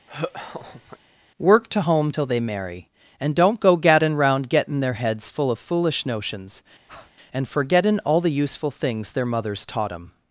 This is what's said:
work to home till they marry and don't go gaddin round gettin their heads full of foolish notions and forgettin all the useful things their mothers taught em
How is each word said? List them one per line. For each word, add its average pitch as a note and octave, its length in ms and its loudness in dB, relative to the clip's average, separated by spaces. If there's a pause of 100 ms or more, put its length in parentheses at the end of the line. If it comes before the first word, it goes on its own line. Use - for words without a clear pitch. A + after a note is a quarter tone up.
(1400)
work G#3+ 300 4
to G#3 120 0
home D3+ 320 2
till C#3+ 160 -2
they B2 160 0
marry F#2+ 480 -6 (320)
and D3 140 -2
don't F#3+ 260 4
go F3+ 160 6
gaddin D#3 380 4
round C#3 340 2
gettin D3 320 0
their B2+ 140 -2
heads A2 340 -4
full C#3 220 -2
of A2+ 80 -2
foolish E3+ 480 -2
notions G#2 560 -8 (680)
and C3+ 160 -4
forgettin F3+ 560 2
all D#3+ 160 2
the E3+ 100 0
useful C#3+ 400 -2
things A2+ 400 -4
their B2+ 140 -2
mothers A2 400 -4
taught G#2+ 260 -4
em E2+ 220 -14 (180)